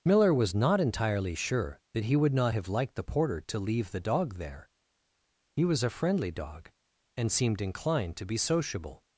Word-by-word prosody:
Miller 200 +1 +7
was 110 - +2
not 180 - +4
entirely 105 - 0
sure 95 - -2
that 110 -1 -2
he 135 +6 +3
would 150 -1 +4
not 125 -3 +2
have 100 -5 -4
liked 125 +6 -2
the - - -5
porter 155 +2 -1
to 110 - -5
leave 110 -1 -2
the 95 - -5
dog 145 - -1
there; 75 -6 -11 0.9
he 160 - +3
was 160 -8 +2
a 125 - +2
friendly 170 - -1
dog, 80 0 -11 0.5
and 115 -3 -1
seemed 115 -5 +2
inclined 100 - -2
to - - -9
be 110 +4 -3
sociable. 100 - -1
115 Hz, 190 wpm, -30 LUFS, 95-150 Hz, 0.9 s, Miller